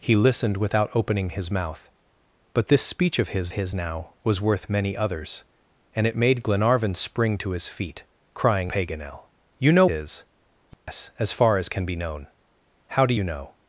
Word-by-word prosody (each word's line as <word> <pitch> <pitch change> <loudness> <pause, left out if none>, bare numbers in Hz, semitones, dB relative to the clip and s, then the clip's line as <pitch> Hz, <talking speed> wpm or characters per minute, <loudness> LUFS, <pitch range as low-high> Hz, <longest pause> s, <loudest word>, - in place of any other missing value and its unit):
He 115 - +3
listened 115 -2 +4
without 105 +1 0
opening 105 -4 0
his 95 0 -6
mouth. 90 -6 -5 0.6
But - - +1
this 145 -2 +7
speech 180 -7 +3
of 115 - +1
his 90 -2 -3
his 95 -1 -4
now 80 -2 -6
was 105 -4 +1
worth 105 -2 -1
many 100 -1 -2
others, 95 -8 -4 0.5
and 110 0 +2
it 115 - -2
made 120 +1 +2
Glenarvan 110 0 +2
spring 110 +3 +1
to 95 -1 -5
his 90 -1 -1
feet, - - -9 0.3
crying 90 -1 +1
Paganel! 80 -6 -6 0.3
you 145 +4 +5
know 185 +2 +8
is?" 75 -1 -3 0.4
"Yes, - - -2
as - - +5
far 110 -5 +4
as 95 0 +2
can 95 - -4
be 90 0 -4
known." 80 -4 -8 0.6
"How 135 0 +3
do 125 - +1
you 105 -4 0
know?" 75 -6 -8
100 Hz, 180 wpm, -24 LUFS, 90-115 Hz, 0.6 s, know